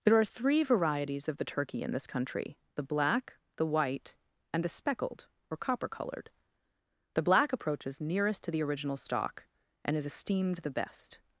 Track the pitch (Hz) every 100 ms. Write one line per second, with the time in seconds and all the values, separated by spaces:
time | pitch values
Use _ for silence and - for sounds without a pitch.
0 | - 220 214 - 254 302 302 220 165 147
1 | 147 143 143 151 151 - 143 117 - 139
2 | - 127 131 - - - _ - 135 147
3 | 147 233 - - _ - 160 151 139 139
4 | - - _ _ _ 165 170 - - 269
5 | - - - _ _ 160 - 247 - -
6 | - - - _ _ _ _ _ _ _
7 | _ - 156 190 285 - - 147 135 139
8 | 151 185 208 214 - 156 147 147 143 139
9 | - 117 - - - _ _ _ - 151
10 | 143 - - 190 185 165 147 127 - -
11 | - - _ _